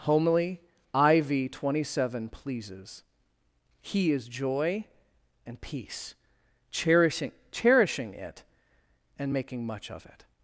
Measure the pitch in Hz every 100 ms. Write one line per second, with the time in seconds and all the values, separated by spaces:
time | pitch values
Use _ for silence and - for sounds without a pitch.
0 | - 156 165 170 175 180 _ _ _ 135
1 | 147 160 139 143 131 - 139 147 143 -
2 | 127 120 113 - 143 120 101 95 95 -
3 | _ _ _ _ _ _ _ _ - 202
4 | 180 139 117 120 135 135 160 202 - _
5 | _ _ _ _ - 117 - 143 101 -
6 | - - _ _ _ _ _ - 165 170
7 | 165 - - _ _ - 233 262 196 -
8 | 113 92 90 - _ _ _ _ _ _
9 | _ - 139 135 127 127 117 104 - -
10 | - - - _